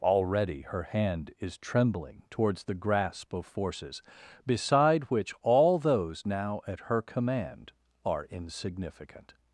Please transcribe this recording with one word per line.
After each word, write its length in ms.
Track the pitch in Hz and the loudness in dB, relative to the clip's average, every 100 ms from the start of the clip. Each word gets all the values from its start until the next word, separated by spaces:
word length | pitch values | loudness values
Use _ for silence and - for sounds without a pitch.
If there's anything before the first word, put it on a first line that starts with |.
Already 600 | 87 98 92 101 95 71 | 4 4 4 2 0 -4
her 220 | - 92 | -8 -8
hand 500 | 82 107 104 85 73 - | -2 0 0 -2 -8 -10
is 180 | 92 - | -10 -10
trembling 640 | - 123 123 95 73 101 _ | -2 2 2 0 -8 -18 _
towards 340 | - 110 92 | 0 0 0
the 100 | - | -6
grasp 600 | 92 104 101 92 - - | -4 2 2 0 -6 -8
of 120 | 92 | -8
forces 560 | 85 - 95 - 71 - - - - - | -6 -4 -4 -4 -12 -14 -18 -20 -20 -12
beside 580 | - 117 - 143 151 160 | -2 -2 4 4 6 4
which 300 | 135 113 95 - | 0 -2 -2 -4
all 360 | 117 127 160 180 | 4 6 6 4
those 460 | 151 120 82 - | 2 2 0 -6
now 380 | 101 98 101 104 - | -4 -2 -4 -6 -8
at 140 | 92 | -10
her 200 | - 113 | -2 -2
command 720 | - 127 120 131 127 113 117 _ _ _ - | -2 -4 -2 -4 -6 -12 -20 _ _ _ -4
are 200 | 78 73 | -4 -6
insignificant. 1080 | 90 85 - 101 90 87 - - - - - _ | -12 -10 -8 -8 -6 -10 -10 -20 -20 -20 -20 _